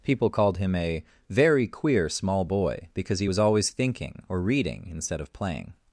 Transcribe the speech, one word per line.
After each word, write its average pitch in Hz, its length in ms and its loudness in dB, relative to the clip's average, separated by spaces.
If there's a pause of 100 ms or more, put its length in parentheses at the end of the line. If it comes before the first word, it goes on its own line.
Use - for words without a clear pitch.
People 120 260 2
called 101 280 2
him 92 180 0
a 82 280 -2 (260)
"very 135 380 4
queer 107 420 0
small 95 360 -2
boy" 92 480 -2
because 95 260 -2
he 98 100 0
was 95 120 0
always 107 320 4
thinking - 580 -6
or 92 120 -2
reading 92 500 -2
instead 82 300 -6
of - 120 -10
playing. 76 400 -6 (200)